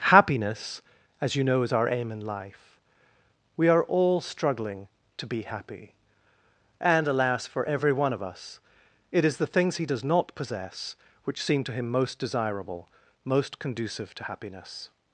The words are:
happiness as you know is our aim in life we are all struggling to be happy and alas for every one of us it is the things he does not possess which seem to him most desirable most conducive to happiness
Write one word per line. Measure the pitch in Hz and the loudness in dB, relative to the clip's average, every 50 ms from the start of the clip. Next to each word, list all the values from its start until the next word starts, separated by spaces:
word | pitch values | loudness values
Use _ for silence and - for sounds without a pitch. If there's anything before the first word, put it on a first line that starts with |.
| - | 6
happiness | - 180 196 202 - 143 120 107 104 110 - - - - - _ _ _ _ _ _ _ _ | 10 10 10 10 8 0 0 0 -2 -4 -6 -10 -14 -14 -16 _ _ _ _ _ _ _ _
as | 147 139 - | -4 -2 0
you | 143 135 | 2 2
know | 131 127 131 | 4 4 2
is | 123 117 | 2 2
our | 131 113 117 | 2 2 2
aim | 120 123 123 120 113 | 2 0 -2 -4 -6
in | 110 107 107 | -8 -8 -6
life | 107 104 101 95 98 - - - - _ _ _ _ _ _ _ _ _ _ _ _ _ _ _ _ _ | -6 -6 -6 -8 -10 -14 -20 -20 -20 _ _ _ _ _ _ _ _ _ _ _ _ _ _ _ _ _
we | - 160 165 | 2 4 6
are | 165 170 - | 6 4 4
all | - 175 180 180 180 180 175 | 2 2 4 4 4 4 2
struggling | - - - - 170 147 127 110 110 104 98 98 101 - _ _ _ _ _ | -2 -6 -6 -2 0 0 0 0 -4 -6 -8 -10 -14 -18 _ _ _ _ _
to | - - | -14 -8
be | 110 123 113 104 | -6 -6 -6 -6
happy | - 113 104 - - 113 87 107 95 _ _ _ _ _ _ _ _ _ _ _ _ _ _ _ _ _ _ | -6 -10 -10 -10 -12 -16 -16 -16 -20 _ _ _ _ _ _ _ _ _ _ _ _ _ _ _ _ _ _
and | - 175 165 160 156 | 2 2 4 4 4
alas | 147 135 131 131 127 127 120 - | 2 2 2 2 2 0 -2 -4
for | - - 131 123 | -6 -4 -4 -2
every | - 147 139 143 147 135 | -2 -2 0 2 2 2
one | 131 143 135 | 2 0 0
of | 123 92 98 | -2 -4 -6
us | 92 - - - - - - _ _ _ _ _ _ _ _ _ _ | -10 -10 -12 -18 -20 -20 -20 _ _ _ _ _ _ _ _ _ _
it | - 180 151 | 0 2 2
is | 156 143 | 2 2
the | - 160 | 0 -4
things | - - 185 180 185 160 | 2 2 2 2 2 0
he | - 165 | -2 -2
does | 143 139 110 127 | -2 -2 -2 0
not | 139 165 180 - - _ | 2 2 2 0 -2 _
possess | - 147 - 120 95 92 92 - - - - - _ _ _ _ _ _ | -10 -8 -6 -6 -8 -8 -10 -12 -14 -14 -14 -16 _ _ _ _ _ _
which | - - - | -8 -6 -4
seem | - - 147 139 131 | 0 0 0 0 0
to | - | -2
him | 127 123 123 117 | -4 -4 -4 0
most | 120 131 131 127 - | 0 0 0 0 -2
desirable | _ 139 143 139 120 110 107 101 101 95 98 90 87 82 _ _ _ _ _ _ _ _ | _ -6 -4 -2 -2 -2 -2 -4 -6 -6 -8 -10 -10 -12 _ _ _ _ _ _ _ _
most | 131 135 139 135 - - _ | 0 0 0 0 -2 -10 _
conducive | - 143 117 110 113 104 - - 107 - - | -8 -6 -4 -4 -6 -6 -6 -10 -12 -12 -12
to | - - | -12 -10
happiness | - 98 _ - 101 95 92 - - - - - - _ _ _ _ | -10 -10 _ -12 -14 -14 -14 -16 -16 -16 -16 -16 -18 _ _ _ _